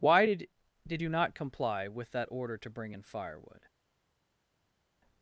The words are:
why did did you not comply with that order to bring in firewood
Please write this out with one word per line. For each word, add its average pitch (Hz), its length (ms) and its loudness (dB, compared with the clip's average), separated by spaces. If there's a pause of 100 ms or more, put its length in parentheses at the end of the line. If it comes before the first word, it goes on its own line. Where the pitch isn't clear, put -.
why 170 240 8
did 208 240 2 (400)
did 165 160 -2
you 165 80 0
not 165 260 2
comply 110 540 -2
with 113 220 -8
that 120 200 -2
order 120 280 -4
to 117 120 -12
bring 110 220 -8
in 98 140 -12
firewood 82 560 -10 (1600)